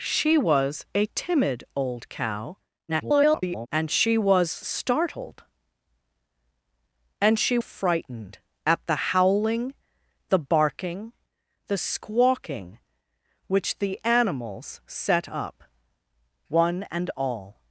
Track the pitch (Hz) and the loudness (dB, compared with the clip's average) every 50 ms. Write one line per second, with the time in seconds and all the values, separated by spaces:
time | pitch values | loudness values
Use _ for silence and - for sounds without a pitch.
0 | - - - - - 302 320 311 233 170 151 139 135 139 151 - - _ _ 202 | -6 -4 -4 -2 2 2 2 4 4 4 4 4 2 0 -2 -6 -16 _ _ 0
1 | 214 - _ - - - 359 302 208 147 127 120 - _ _ 143 135 127 123 120 | 0 0 _ -10 -2 0 2 2 2 2 0 -4 -8 _ _ -2 -2 -2 -4 -6
2 | - _ - - 127 113 104 104 110 139 190 _ _ _ _ _ _ - 160 156 | -10 _ -6 -4 -2 -2 -2 -4 -6 -8 -10 _ _ _ _ _ _ -4 -4 -4
3 | - 233 294 285 285 302 311 - 185 180 175 110 120 _ - 156 160 151 - - | 0 2 2 4 4 4 2 2 -2 -4 -4 -6 -8 _ -2 -2 -2 0 0 0
4 | - 226 226 226 202 196 196 185 180 165 - - - - - - - - 247 285 | 2 2 2 2 4 4 4 4 4 0 -2 -10 -10 -8 -8 -4 -2 0 0 0
5 | 349 320 - 120 90 - - - - _ _ _ _ _ _ _ _ _ _ _ | 0 -2 -4 -8 -10 -10 -12 -20 -20 _ _ _ _ _ _ _ _ _ _ _
6 | _ _ _ _ _ _ _ _ _ _ _ _ _ _ _ _ _ _ _ _ | _ _ _ _ _ _ _ _ _ _ _ _ _ _ _ _ _ _ _ _
7 | _ _ _ _ 202 214 226 214 - - 247 240 233 - - - - 180 170 165 | _ _ _ _ 2 2 4 2 2 0 0 0 -2 -4 -8 -2 0 0 0 0
8 | - - 123 113 107 92 - - _ _ _ _ _ 156 165 - _ - 156 - | -2 -6 -10 -10 -10 -12 -14 -20 _ _ _ _ _ 0 0 0 _ -2 -2 -2
9 | - - - 185 185 185 196 208 214 220 226 233 240 262 - _ _ _ _ _ | -2 0 2 4 4 4 4 2 2 0 0 -2 -4 -6 -8 _ _ _ _ _
10 | _ _ _ _ _ _ 196 175 143 _ 175 156 156 147 _ - - 175 170 196 | _ _ _ _ _ _ 0 0 2 _ 4 4 4 2 _ -4 -8 -6 -6 -8
11 | 220 226 _ _ _ _ _ _ _ _ _ _ _ - 202 185 - - - - | -10 -14 _ _ _ _ _ _ _ _ _ _ _ -4 -4 -4 -4 -6 -8 -8
12 | - - 214 233 247 254 262 - - - 143 110 92 87 95 - _ _ _ _ | -8 -2 2 4 4 4 2 0 -4 -8 -8 -6 -8 -10 -16 -20 _ _ _ _
13 | _ _ _ _ _ _ _ _ _ _ 190 196 - - - _ 208 196 185 - | _ _ _ _ _ _ _ _ _ _ 0 0 0 -2 -4 _ -4 -4 -4 -4
14 | - 226 233 240 240 208 156 127 120 110 98 110 143 - - - _ - - - | 0 2 2 4 2 2 0 -2 -4 -6 -8 -8 -12 -14 -18 -18 _ -16 -14 -8
15 | - - 180 170 - - - 151 117 - _ _ - _ _ _ _ _ _ _ | 0 0 0 0 0 -4 -6 -4 -4 -6 _ _ -20 _ _ _ _ _ _ _
16 | _ _ _ _ _ _ _ _ _ _ 156 165 165 170 175 180 196 - - 175 | _ _ _ _ _ _ _ _ _ _ 2 2 4 4 0 -2 -6 -6 -4 -4
17 | 180 170 - - 135 131 120 107 95 95 - _ _ _ | -4 -4 -4 -2 -2 -2 -2 -4 -8 -12 -18 _ _ _